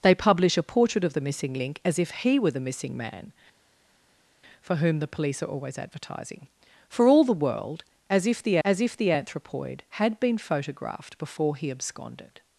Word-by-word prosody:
They 185 -2 +8
publish 185 -4 +4
a 170 - +3
portrait 235 +1 +2
of 175 -4 0
the 155 - -3
Missing 140 -1 -5
Link 130 +3 -6
as 175 -1 0
if 170 -4 0
he 260 +3 +2
were 165 - +2
the 135 - -6
Missing 130 - -7
Man, - - -10 1.3
for 180 - -2
whom 165 0 +2
the 150 0 -4
police 145 -3 -4
are - - -4
always - - -8
advertising; - - -12 0.4
for 240 -3 +3
all 295 +5 +9
the 250 - +2
world 150 -2 -3 0.3
as 195 +1 +3
if 235 0 0
the 195 -6 +2
as 200 +2 +2
if 240 -1 0
the 195 -6 +2
anthropoid 70 - -5 0.2
had 220 0 +1
been 240 -3 +1
photographed 145 -6 -6
before 150 -1 -3
he 145 +1 -6
absconded. 130 - -10
165 Hz, 185 wpm, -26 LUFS, 145-215 Hz, 1.3 s, all